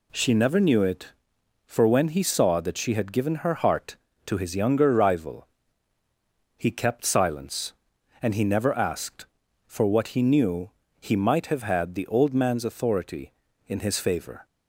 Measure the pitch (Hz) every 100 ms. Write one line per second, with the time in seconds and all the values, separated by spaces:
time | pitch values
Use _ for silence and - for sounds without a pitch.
0 | _ - - 110 123 185 185 113 95 92
1 | - _ _ _ _ _ _ - 113 123
2 | 160 170 185 - 104 85 87 - - 110
3 | 95 113 139 160 170 160 107 78 - -
4 | _ _ - 95 90 95 110 139 147 117
5 | 101 87 78 58 _ _ _ _ _ _
6 | _ _ _ _ _ _ 123 - 120 -
7 | - 110 90 73 69 - - _ _ _
8 | _ _ 120 104 104 104 127 123 92 73
9 | - - - _ _ _ _ - 104 107
10 | 107 127 123 147 107 87 90 _ _ _
11 | - 104 101 156 - 147 107 90 85 90
12 | 92 113 147 131 127 120 113 - 120 98
13 | 85 78 67 _ _ _ _ 95 101 -
14 | - 87 - 57 - _